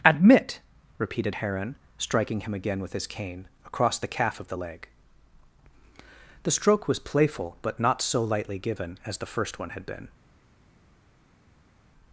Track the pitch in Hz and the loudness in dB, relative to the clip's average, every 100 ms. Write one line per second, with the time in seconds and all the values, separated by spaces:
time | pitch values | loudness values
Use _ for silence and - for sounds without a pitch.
0 | 165 147 190 262 - - - - _ - | 6 8 10 10 6 -14 -18 -20 _ -8
1 | 110 - 104 98 104 95 104 143 - - | -4 -2 -4 -4 -4 -4 -6 -10 -20 -12
2 | - 120 107 110 107 101 101 98 92 101 | -2 -2 0 -4 -4 -6 -4 -4 -4 -8
3 | - - 98 90 92 _ - - 120 - | -8 -10 -10 -10 -16 _ -16 0 0 0
4 | 117 - 113 - - 90 87 80 - _ | -8 0 0 -2 -10 -8 -8 -12 -20 _
5 | _ - _ - - _ - - - - | _ -20 _ -20 -20 _ -20 -20 -20 -20
6 | - - - - - 139 - 208 - 123 | -20 -20 -20 -6 -2 2 2 2 2 -4
7 | - 143 151 - 87 - 113 - 117 127 | 0 2 2 0 -10 -6 -8 0 0 0
8 | - 127 113 107 104 98 113 107 87 95 | -2 -2 0 -2 -2 -6 -6 -6 -8 -10
9 | - 98 - - 104 - 85 - 98 - | -12 -10 -8 -4 -6 -6 -10 -10 -12 -12
10 | - - _ _ _ _ _ _ _ _ | -14 -20 _ _ _ _ _ _ _ _
11 | _ _ _ _ _ _ _ _ _ - | _ _ _ _ _ _ _ _ _ -20
12 | - | -20